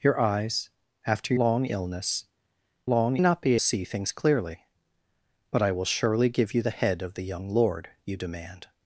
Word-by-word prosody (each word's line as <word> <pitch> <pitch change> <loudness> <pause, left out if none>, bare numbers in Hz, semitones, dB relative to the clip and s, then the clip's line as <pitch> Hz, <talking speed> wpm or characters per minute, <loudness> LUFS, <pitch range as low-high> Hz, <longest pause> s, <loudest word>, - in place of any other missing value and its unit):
Your 140 -1 +4
eyes, 110 -1 0 0.3
after 110 +3 0
long 120 +1 +3
illness, 95 -3 -3 0.6
long 120 0 +2
not 175 -1 +4
be 125 -3 +4
see 110 -3 +2
things 100 +2 -4
clearly, 115 - +1 0.9
but - - +1
I 100 -2 +3
will 90 0 -3
surely 115 +5 +2
give 120 -3 -1
you 120 - +2
the 120 - 0
head 95 -5 -1
of 90 0 -8
the 90 - -7
young 95 +1 -8
lord 105 -6 +1 0.2
you 100 - -6
demand." 90 0 -10
105 Hz, 170 wpm, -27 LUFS, 95-120 Hz, 0.9 s, Your